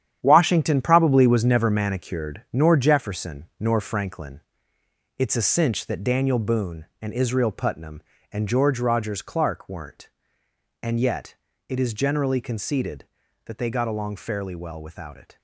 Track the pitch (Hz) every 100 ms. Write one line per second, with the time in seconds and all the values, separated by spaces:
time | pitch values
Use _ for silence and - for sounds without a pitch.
0 | _ _ 131 156 170 170 156 139 143 165
1 | 165 135 127 120 120 120 110 104 101 95
2 | - 85 76 73 _ 123 160 160 131 143
3 | - 90 85 73 80 _ 113 113 - 107
4 | 98 - 73 69 _ _ _ _ _ _
5 | _ - 131 120 110 - 147 110 - 92
6 | 104 127 135 123 107 117 95 82 80 _
7 | 110 120 123 127 117 - 120 78 80 78
8 | _ _ _ 104 104 123 143 120 120 117
9 | 107 101 - 165 143 87 - 92 73 -
10 | - _ _ _ _ _ _ _ 117 117
11 | 123 82 - _ _ _ _ 127 123 104
12 | 139 147 135 131 - 110 - 143 95 71
13 | - _ _ _ - 107 120 120 117 107
14 | 104 104 - 104 95 87 85 80 78 -
15 | 78 64 - -